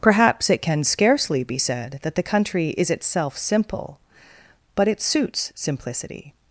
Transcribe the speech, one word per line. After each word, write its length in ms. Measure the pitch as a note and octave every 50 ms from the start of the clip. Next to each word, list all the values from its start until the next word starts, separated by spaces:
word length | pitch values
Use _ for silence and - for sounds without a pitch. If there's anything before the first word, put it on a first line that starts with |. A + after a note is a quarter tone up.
Perhaps 480 | - A3 G3 G#3+ A#3 - - - - -
it 120 | F#3 -
can 220 | - E3 D#3 D3+ D3
scarcely 600 | - - - G#3 A3+ C#4 C#4+ - - D#3+ C3 B2+
be 160 | A#2+ B2
said 420 | C3 - - B2+ A#2+ A#2+ B2 C#3 C3+
that 120 | - D#3 -
the 80 | -
country 480 | F3 - - G#3 G#3 - - F3+ E3 D#3 - -
is 100 | E3+ F3
itself 480 | E3 - - - - F3 D#3 C#3 -
simple, 640 | - - - G#3 G#3+ G#3 - - - - - D3 _ _ _ _ - - - - - _ _ _ _ _ _ _
but 120 | - G3+
it 140 | G#3+ G#3+ -
suits 500 | - - - D#4 C4 - - - - - _
simplicity. 800 | - - D#3+ C#3+ C3 - A#2+ B2 - - - - - - C#3+ _ _ _ _